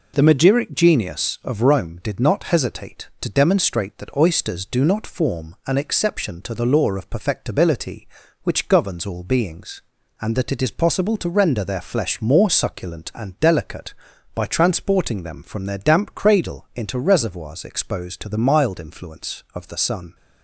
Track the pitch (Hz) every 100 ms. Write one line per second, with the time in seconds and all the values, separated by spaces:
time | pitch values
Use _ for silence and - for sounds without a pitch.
0 | _ - 151 139 170 240 220 147 170 147
1 | 92 80 - - - 104 127 143 85 85
2 | - 101 135 202 - 170 127 - 101 -
3 | - - 110 135 147 196 - 120 101 -
4 | - 139 170 - - 87 92 123 147 214
5 | - - 147 85 80 - - 135 147 -
6 | 214 - - 87 - 110 123 147 123 95
7 | - 110 - - - 104 170 135 - 90
8 | - - _ _ - - - 185 98 87
9 | 101 90 90 127 98 80 - - _ _
10 | _ _ 110 113 - 131 127 - 170 -
11 | 185 220 175 180 185 110 92 92 - 120
12 | 92 - 110 147 208 - 117 - 90 82
13 | - - 101 - 160 156 - 87 - -
14 | - _ _ - 107 - 175 180 - 196
15 | - 104 85 78 - 104 98 98 147 160
16 | 208 - 202 208 107 69 - - 107 127
17 | 147 175 113 87 76 76 - - - 95
18 | 90 - 101 107 123 151 123 90 78 -
19 | 85 80 - - _ 90 - 85 - 104
20 | 87 _ _ _